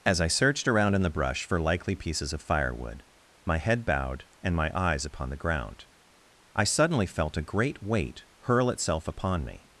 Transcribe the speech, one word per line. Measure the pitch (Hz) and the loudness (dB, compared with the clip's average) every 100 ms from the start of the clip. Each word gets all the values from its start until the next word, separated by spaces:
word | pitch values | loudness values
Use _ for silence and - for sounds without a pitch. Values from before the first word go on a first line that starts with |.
As | - 87 | 2 2
I | 82 | 2
searched | - 131 143 135 | 4 2 2 2
around | 107 104 | 4 4
in | 98 | 4
the | 90 | 2
brush | 78 67 64 | 0 -2 -2
for | - 90 | -2 0
likely | 80 90 - | 2 0 -2
pieces | 95 87 78 71 | -4 -4 -4 -4
of | 78 | -8
firewood, | - 78 64 58 60 62 - - _ _ | 0 0 0 -4 -8 -10 -18 -20 _ _
my | - 82 | -2 0
head | 113 117 | 2 0
bowed | 110 71 65 65 - - | 2 0 0 -6 -12 -6
and | 98 | 0
my | 85 78 | 0 0
eyes | 90 92 73 | 0 0 0
upon | 76 - 65 | -4 -6 -8
the | |
ground, | 71 82 76 52 - - _ _ - - _ _ | -4 -2 -2 -4 -12 -20 _ _ -20 -20 _ _
I | - | 0
suddenly | 110 - 156 147 | 0 4 4 2
felt | 92 - 78 82 | 0 0 -2 -2
a | |
great | 73 101 131 - | -2 0 0 -2
weight | 101 113 65 - - - | -2 0 0 -8 -20 -10
hurl | - 120 123 | 2 2 2
itself | - - 80 - | 0 -2 -2 -2
upon | - 95 90 | -4 -2 -2
me. | 64 50 - - | -4 -10 -20 -20